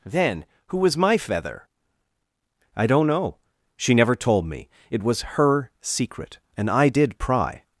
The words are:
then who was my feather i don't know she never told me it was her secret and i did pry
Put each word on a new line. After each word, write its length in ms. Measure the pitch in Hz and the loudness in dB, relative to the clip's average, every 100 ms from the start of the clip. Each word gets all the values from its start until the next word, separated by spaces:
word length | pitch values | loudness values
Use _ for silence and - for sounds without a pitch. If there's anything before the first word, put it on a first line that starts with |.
then 400 | 95 160 160 87 - _ _ | -4 0 0 -2 -12 _ _
who 100 | 185 | 0
was 200 | 185 156 | 0 2
my 200 | 190 226 | 0 0
feather 500 | - 87 80 53 _ _ _ _ _ _ _ _ _ _ _ | -2 -6 -6 -12 _ _ _ _ _ _ _ _ _ _ _
i 120 | - 110 | -4 0
don't 200 | 139 156 | 2 2
know 300 | 165 139 - _ _ _ | -2 -4 -10 _ _ _
she 180 | _ - | _ 2
never 220 | 120 117 | 4 4
told 300 | 123 123 104 | 2 2 2
me 240 | 82 69 - _ _ | 0 -10 -14 _ _
it 140 | 120 | -4
was 180 | 107 117 | -2 -4
her 500 | - - 147 143 131 _ | -4 0 2 2 -4 _
secret 560 | - - 123 - - - _ | -8 -6 -6 -8 -16 -18 _
and 140 | - 104 | -6 -2
i 200 | 117 143 | 2 2
did 280 | 131 143 - | 4 0 -2
pry 460 | - 127 127 - _ _ | -2 0 -2 -6 _ _